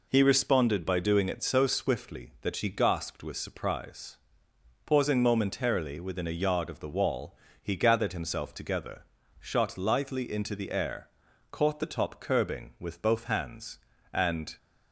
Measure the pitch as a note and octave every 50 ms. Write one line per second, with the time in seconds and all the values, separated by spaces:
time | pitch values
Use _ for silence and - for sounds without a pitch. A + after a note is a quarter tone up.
0 | _ _ - C3+ C#3 C#3 C3+ - - - C3+ C3 B2 A2+ G#2+ F#2+ E2 - F#2 F2+
1 | F2 G#2 G#2 G2+ F#2+ F#2 - - - - - C3 C3+ C3 - - - - B2 A2
2 | - - E2 C2 B1 - - - - F2+ - - - G2+ G2+ - B2 A2 F#2 D#2+
3 | - - _ - - D#2 D2 - - - - - - G2 E2+ B1+ - - - -
4 | - - - _ _ _ _ _ _ _ _ _ _ - _ _ _ - D3+ D3
5 | C#3 C#3+ C#3 B2 B2 A#2+ A#2 A2+ G#2+ G2 - - C3 B2 A2 F#2 D#2 C#2+ C#2+ D#2+
6 | F2+ F#2+ F2+ F2+ E2+ E2+ E2 E2+ F#2+ F#2+ F#2 F2 E2 D#2 D#2 - - D2+ D2+ F#2
7 | G2 E2+ C2+ B1 C#2+ F2+ - _ - - - _ _ - G2 E2+ - A#2 A#2 A2
8 | A2 F#2 F#2 F2 E2 - - E2 D2 - - - - - F#2+ F2 - - G1+ -
9 | - _ _ _ _ _ _ - - - - B2+ A2+ G2+ - F#2+ F#2 G#2+ A#2 C#3
10 | C#3+ C3+ C3+ C3 B2 - G#2 G#2+ G#2 - G#2 G2 G2 - - G2 E2+ C#2 A1 G#1
11 | - _ _ _ _ _ _ _ _ _ - - D3 D3+ D3+ D3+ - - - A#2+
12 | G#2 - - - - - C3+ B2 G#2+ E2+ D2 B1 A#1 A1+ - _ F2 E2+ - -
13 | - A2 A#2 A2 - - A2+ F#2+ D2 A#1+ A1+ A2+ - - - - _ _ _ _
14 | _ _ - - F#2 F2 E2+ D#2+ D#2 - - _ _ _ _ _ _ _